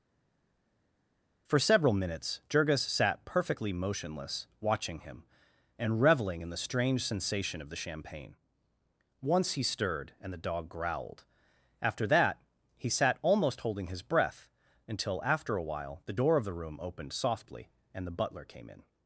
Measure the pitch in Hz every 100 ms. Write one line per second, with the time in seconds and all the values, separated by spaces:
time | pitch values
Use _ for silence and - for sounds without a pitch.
0 | _ _ _ _ _ _ _ _ _ _
1 | _ _ _ _ _ 147 - 220 143 101
2 | 90 80 - - _ 147 151 139 - -
3 | 107 - - 180 175 139 107 90 95 101
4 | 82 76 69 - - _ 107 107 - 78
5 | 76 64 - _ _ _ _ - 113 110
6 | 139 151 98 82 85 85 - 127 127 127
7 | - 101 - 104 95 80 73 82 90 78
8 | - 78 57 - _ _ _ _ _ _
9 | _ _ 131 180 180 - 120 - 98 76
10 | 69 _ 95 87 90 85 80 85 85 76
11 | 55 50 _ _ _ _ _ _ 117 -
12 | 107 160 117 - _ _ _ _ 123 -
13 | 135 - 160 208 151 - 117 101 87 92
14 | - 160 85 - - _ _ _ - 107
15 | 107 92 120 151 - 101 78 76 69 71
16 | - 101 139 160 101 85 80 73 90 -
17 | 71 - 127 110 - 57 - _ _ -
18 | 90 87 107 - 67 - 57 50 _ _